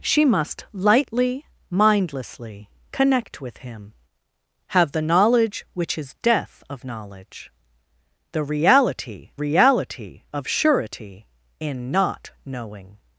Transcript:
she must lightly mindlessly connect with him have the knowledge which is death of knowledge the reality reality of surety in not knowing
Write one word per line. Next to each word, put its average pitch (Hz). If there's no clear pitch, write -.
she -
must 185
lightly 247
mindlessly 151
connect 269
with 127
him 110
have 170
the 156
knowledge 208
which 175
is 143
death 185
of 139
knowledge 104
the 151
reality 151
reality 147
of 143
surety 110
in 131
not 180
knowing 104